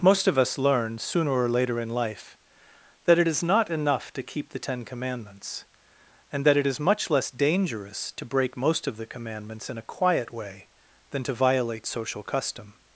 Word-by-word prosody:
Most 190 +1 +7
of 130 - +5
us 130 0 +3
learn, 125 -5 +2
sooner 160 +6 0
or 125 -2 +2
later 120 0 +1
in 115 -1 -4
life, 115 -3 -4 0.7
that 170 0 +8
it 175 - +5
is 160 0 +1
not 205 +5 +4
enough 150 -6 0
to 130 - -5
keep 150 - -7
the - - -5
ten 130 -3 -5
commandments, 120 -4 -7 0.7
and 140 -1 -2
that 145 -1 +7
it 145 - +3
is 135 0 0
much 200 +4 +2
less 140 -3 +3
dangerous 140 - 0
to - - -7
break 130 0 0
most 155 +6 +1
of 110 - -3
the 115 - -7
commandments 110 -2 -9
in 125 - -6
a 115 - -11
quiet 180 -11 +1
way 100 -4 -10 0.4
than 140 - -2
to 130 +1 -2
violate 125 -3 +2
social 110 -2 -4
custom. 120 -5 -4
130 Hz, 190 wpm, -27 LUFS, 115-145 Hz, 0.7 s, that